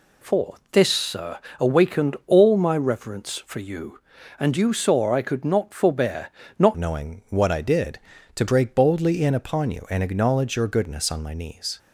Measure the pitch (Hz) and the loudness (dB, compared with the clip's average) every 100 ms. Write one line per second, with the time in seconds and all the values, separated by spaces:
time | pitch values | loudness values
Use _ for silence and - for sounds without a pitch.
0 | _ _ - 190 - - _ 196 185 - | _ _ -4 -2 -2 -12 _ 2 4 0
1 | - 92 85 - - - 127 143 180 - | -4 -8 -10 -12 -18 -2 2 4 2 0
2 | 147 - - 180 214 208 170 160 131 113 | -2 -4 2 6 6 4 0 0 -2 -4
3 | 110 101 - - - 113 98 90 80 - | -8 -12 -12 -14 -12 -12 -10 -10 -12 -16
4 | _ - - - 147 139 226 220 - 143 | _ -20 -20 -4 -2 0 0 0 2 2
5 | 107 131 131 135 143 196 202 - 185 135 | 2 0 -2 -4 0 -2 -2 0 0 2
6 | 120 80 76 _ - - 196 82 85 78 | -2 -4 -14 _ -20 2 2 4 -4 -4
7 | 76 87 _ 98 98 80 80 160 113 - | -8 -14 _ 0 2 0 -2 -2 -2 -10
8 | _ - _ - 110 127 123 - 139 165 | _ -20 _ -6 0 2 2 2 2 2
9 | 165 175 147 135 - 156 139 80 - 95 | 0 0 0 0 -2 -4 -4 -6 -4 -4
10 | 92 95 117 135 131 117 113 113 90 73 | -2 0 0 0 -2 -2 -2 -2 -4 -6
11 | - 80 76 80 82 - - - _ | -6 -6 -8 -8 -10 -10 -12 -12 _